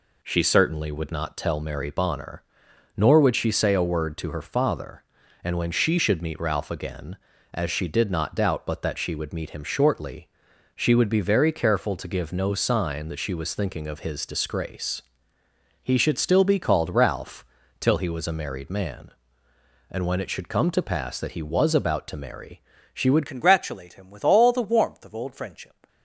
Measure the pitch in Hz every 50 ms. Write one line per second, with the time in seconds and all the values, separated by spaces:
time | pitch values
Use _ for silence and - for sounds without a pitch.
0 | _ _ _ _ _ - - 90 80 - - 101 95 - 78 76 78 76 76 73
1 | 78 76 80 76 76 - _ - - 90 78 76 76 78 73 71 71 73 - -
2 | 92 90 78 69 - - 76 - _ _ _ _ _ _ - _ _ _ _ -
3 | 104 120 147 160 147 131 117 - - 113 104 - - 104 98 92 90 87 87 85
4 | 80 78 76 - - 76 76 80 - - - 123 131 123 85 67 50 50 - -
5 | _ _ _ _ _ _ _ _ - 87 87 85 85 85 85 - - - 170 170
6 | - - 95 80 85 80 78 - 82 80 76 73 - - 85 80 - 67 64 64
7 | 62 76 92 _ _ _ _ _ _ _ - 85 87 87 - - 98 82 - 113
8 | 117 101 92 82 - - - - 107 95 82 - _ - 82 - - 82 - -
9 | - - 82 76 78 73 - 82 80 - - 82 73 - - - 139 151 - -
10 | 80 69 65 71 - _ _ _ _ _ _ _ _ _ _ - - - 120 120
11 | 117 104 110 107 92 95 104 120 151 160 156 - - 113 104 92 - 107 98 87
12 | - 87 95 90 85 76 92 90 95 101 101 - - - 123 113 92 76 71 73
13 | 78 80 73 - - - 92 80 80 - - - 101 92 - 80 76 76 76 -
14 | - 82 76 71 - - 76 - - - - 95 85 - - - - - - -
15 | _ _ _ _ _ _ _ _ _ _ _ _ _ _ _ _ _ - 127 127
16 | - 156 131 - - - 185 190 190 180 202 190 - - 101 85 82 87 90 117
17 | 123 95 69 65 - - - - - _ _ _ _ _ _ _ - 120 107 78
18 | 92 87 82 80 80 85 80 80 76 71 67 67 67 - 92 104 95 76 60 -
19 | - - _ _ _ _ _ _ _ _ _ _ _ _ _ _ _ _ - 92
20 | 90 87 90 92 95 - - - 87 _ - 104 135 175 - 185 - - 92 76
21 | 65 62 - - - - - 87 76 76 82 90 135 160 156 139 90 85 78 73
22 | - - - 76 69 64 53 53 57 58 - _ _ _ _ _ _ _ _ -
23 | - 131 135 156 151 - 139 123 120 175 190 180 - - 117 95 90 90 - -
24 | 92 92 101 104 - 147 185 214 240 247 240 254 220 180 233 226 160 95 - _
25 | - 95 98 110 120 135 - - 123 101 95 - - - _ _ - _ _ _